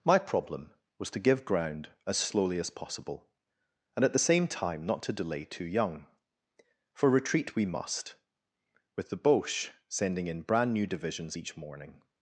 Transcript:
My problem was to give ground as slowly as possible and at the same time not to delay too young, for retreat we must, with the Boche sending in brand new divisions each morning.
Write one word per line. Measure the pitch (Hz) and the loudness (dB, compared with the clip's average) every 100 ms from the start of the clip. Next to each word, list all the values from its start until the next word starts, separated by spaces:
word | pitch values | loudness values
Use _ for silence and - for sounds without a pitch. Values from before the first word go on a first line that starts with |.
My | - 190 | 6 4
problem | 190 98 - 71 76 _ _ _ | 4 -2 0 -8 -10 _ _ _
was | 101 | -6
to | 107 | 2
give | 110 131 | 4 4
ground | - 92 80 78 76 _ - | 2 0 0 -6 -12 _ -4
as | 98 | -4
slowly | - 107 92 87 | 0 2 2 0
as | 85 | -4
possible | - - - - 71 _ _ _ _ _ _ _ | -8 -10 -10 -8 -10 _ _ _ _ _ _ _
and | - | 0
at | 127 | 2
the | - | 2
same | - 175 175 | 4 2 2
time | - 87 78 85 | -2 -4 -4 -2
not | 85 | -2
to | - | -4
delay | 107 82 76 | -4 -4 -4
too | 76 - | -8 -8
young, | 85 101 104 76 - _ _ _ _ _ _ _ _ | -2 0 0 -4 -16 _ _ _ _ _ _ _ _
for | - 143 | 2 6
retreat | 131 131 160 - - | 6 4 0 0 0
we | 98 | 0
must, | 82 - - - - _ _ _ _ _ _ _ - | -2 -6 -8 -10 -18 _ _ _ _ _ _ _ -8
with | - | -6
the | 95 | 0
Boche | 143 123 - - - - _ | 4 4 2 -6 -8 -12 _
sending | - 98 90 87 | -4 -2 -2 -4
in | 82 | -6
brand | - 113 123 | 0 2 2
new | 110 101 | 0 0
divisions | 85 82 76 80 | -2 -6 -6 -8
each | 82 78 - | -10 -10 -12
morning. | 76 71 71 - _ _ | -12 -12 -16 -18 _ _